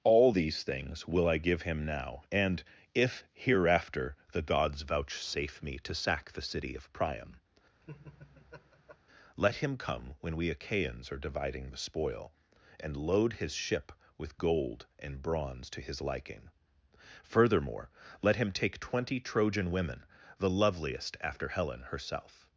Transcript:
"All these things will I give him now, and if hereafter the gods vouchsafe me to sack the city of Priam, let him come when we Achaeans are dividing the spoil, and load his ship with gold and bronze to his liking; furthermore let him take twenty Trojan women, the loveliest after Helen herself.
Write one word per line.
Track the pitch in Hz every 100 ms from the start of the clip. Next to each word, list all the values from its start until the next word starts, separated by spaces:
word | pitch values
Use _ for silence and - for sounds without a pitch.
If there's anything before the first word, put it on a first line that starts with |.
"All | 110 113 127
these | 95 78 -
things | - 67 67 76 -
will | 87 85
I | 80
give | 87 85
him | 87 78
now, | 76 73 65 65 -
and | 98 95 90 - - _
if | 123 120 - -
hereafter | - - 98 85 85 - - 64 - _
the | 87
gods | 80 76 78 73
vouchsafe | 73 76 71 - - - 73 -
me | 76 65
to | -
sack | 85 - 78 -
the | - -
city | 85 65
of | 65 -
Priam, | - 82 60 58 - _ _ _ _ - 147 160 - 143 131 120 151 _ _ _ - _ - - -
let | 101 -
him | 143 135
come | - 62 62 67
when | 85 80
we | 85
Achaeans | 73 - 107 71 60 64
are | 69
dividing | 73 69 71 67 65
the | -
spoil, | - 78 73 55 - _ _ _ _ -
and | 78 71
load | 76 98 117
his | 107 82
ship | - - 85 - - _ -
with | 73 -
gold | 85 82 65 57 - -
and | 71 67
bronze | 73 80 69 64 62
to | -
his | 67 69
liking; | 69 65 - 50 - _ _ _ _ _ - -
furthermore | - 113 117 95 67 55 60 - - -
let | 101
him | 104 107
take | - 104 -
twenty | - 123 123 131
Trojan | - 117 107 104 90
women, | 92 82 57 - - - -
the | 98
loveliest | 92 104 90 73 62 - -
after | 76 - 69
Helen | - 80 60
herself. | 64 69 - - - - _